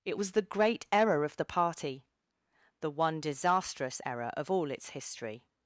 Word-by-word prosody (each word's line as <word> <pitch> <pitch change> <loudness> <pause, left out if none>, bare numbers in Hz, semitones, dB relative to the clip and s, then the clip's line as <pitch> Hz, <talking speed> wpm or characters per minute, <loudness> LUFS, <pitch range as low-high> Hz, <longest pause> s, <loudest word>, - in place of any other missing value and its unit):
It - - -3
was 200 -2 -2
the 210 -1 0
great 215 +2 +3
error 205 -8 +6
of 150 - -7
the - - -1
party, 160 -6 -1 0.7
the 155 - -3
one 160 +1 +1
disastrous 150 -3 0
error 120 -1 -4
of 150 - -4
all 175 -7 +1
its - - -7
history. 120 -4 -9
160 Hz, 170 wpm, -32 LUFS, 135-185 Hz, 0.7 s, error